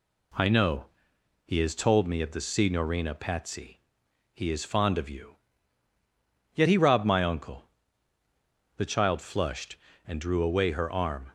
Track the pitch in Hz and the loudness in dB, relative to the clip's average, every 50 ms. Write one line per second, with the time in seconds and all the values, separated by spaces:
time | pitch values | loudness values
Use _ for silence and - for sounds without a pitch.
0 | _ _ _ _ _ _ - - 95 98 113 113 104 85 73 67 - _ _ _ | _ _ _ _ _ _ -2 0 2 4 4 4 4 4 0 -2 -6 _ _ _
1 | _ _ _ _ _ _ _ _ _ - - 82 80 78 - - - 117 110 107 | _ _ _ _ _ _ _ _ _ -4 -2 -2 -2 -2 -4 -2 2 4 4 4
2 | 95 87 87 82 80 76 - 78 - - - - 104 95 90 85 82 78 85 85 | 2 0 -2 -4 -4 -4 -6 -8 -8 -4 0 0 2 2 2 0 -2 -2 -2 -2
3 | 82 78 73 - - - 87 80 - - - - 69 - - _ _ _ _ _ | -4 -4 -6 -6 -6 -6 -6 -6 -6 -10 -14 -14 -14 -18 -20 _ _ _ _ _
4 | _ _ _ _ _ _ _ - 92 82 78 76 - - - 107 104 101 92 82 | _ _ _ _ _ _ _ -6 -4 -4 -4 -4 -6 -2 -2 0 2 2 0 0
5 | 71 71 69 65 - - - _ _ _ _ _ _ _ _ _ _ _ _ _ | -4 -6 -12 -14 -16 -18 -20 _ _ _ _ _ _ _ _ _ _ _ _ _
6 | _ _ _ _ _ _ _ _ _ _ _ - 160 165 196 196 160 147 127 117 | _ _ _ _ _ _ _ _ _ _ _ 2 4 4 6 6 6 6 6 4
7 | 104 107 95 92 90 85 82 71 - - 67 55 - _ _ _ _ _ _ _ | 4 4 4 4 2 2 0 -4 -6 -12 -14 -14 -16 _ _ _ _ _ _ _
8 | _ _ _ _ _ _ _ _ _ _ _ _ _ _ _ - 104 - - 113 | _ _ _ _ _ _ _ _ _ _ _ _ _ _ _ -6 -6 -2 0 0
9 | 104 95 87 80 - - - 101 87 73 69 - - - - _ _ - - _ | 2 2 0 -2 -6 -6 -2 -2 -2 -2 -4 -8 -12 -14 -18 _ _ -20 -20 _
10 | _ - 85 78 78 87 90 85 85 82 85 95 95 90 78 85 82 82 90 92 | _ -8 -8 -6 -4 -2 0 0 0 0 2 0 0 0 0 -4 -6 -4 -2 -4
11 | 90 80 73 67 65 67 | -2 -2 -4 -8 -10 -14